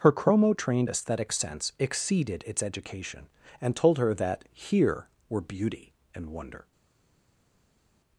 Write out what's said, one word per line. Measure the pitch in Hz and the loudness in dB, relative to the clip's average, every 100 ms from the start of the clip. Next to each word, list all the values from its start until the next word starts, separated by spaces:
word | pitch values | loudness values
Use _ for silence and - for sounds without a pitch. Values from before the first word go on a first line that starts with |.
Her | 156 | 6
chromo | 139 - 214 214 | 6 4 6 4
trained | 208 - 123 123 | 2 0 0 0
aesthetic | - - 113 113 | -2 -4 -4 -4
sense | - 85 - - - | -6 -6 -6 -10 -4
exceeded | 135 - - 190 127 87 | -4 -4 -2 -2 -2 -6
its | - 101 | -6 -6
education | 104 95 - 98 90 - 69 _ - - | -6 -8 -10 -12 -12 -14 -20 _ -20 -6
and | 123 120 | -4 4
told | 165 147 | 4 4
her | 120 | 2
that | 104 92 95 - | 2 0 -2 -8
here | - - 202 123 78 - _ _ | -18 0 4 4 2 -10 _ _
were | 107 | -6
beauty | 85 98 110 - - _ _ | -6 -4 -4 -4 -16 _ _
and | - 80 | -14 -10
wonder. | 80 71 - - _ _ _ _ _ _ _ _ _ _ _ _ _ _ | -10 -12 -16 -20 _ _ _ _ _ _ _ _ _ _ _ _ _ _